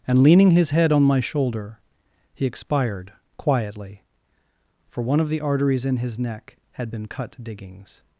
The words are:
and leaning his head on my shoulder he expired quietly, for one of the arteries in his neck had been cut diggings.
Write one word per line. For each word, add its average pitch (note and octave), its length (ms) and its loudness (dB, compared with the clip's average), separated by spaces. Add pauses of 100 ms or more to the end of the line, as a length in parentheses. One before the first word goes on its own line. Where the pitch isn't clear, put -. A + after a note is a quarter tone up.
and B2+ 160 4
leaning F3+ 280 8
his E3+ 200 4
head D#3+ 220 2
on D3 100 4
my C#3 180 4
shoulder A2+ 580 -4 (560)
he C3+ 120 -4
expired A2+ 680 -4 (240)
quietly, G#2 640 -4 (880)
for A#2+ 160 -6
one C#3 160 0
of D#3+ 80 0
the D3+ 140 -4
arteries C#3 420 0
in C3 140 -2
his A#2+ 200 -6
neck A#2 380 -8 (160)
had A#2 180 -8
been G#2+ 200 -8
cut A2 360 -10
diggings. G2 600 -14 (180)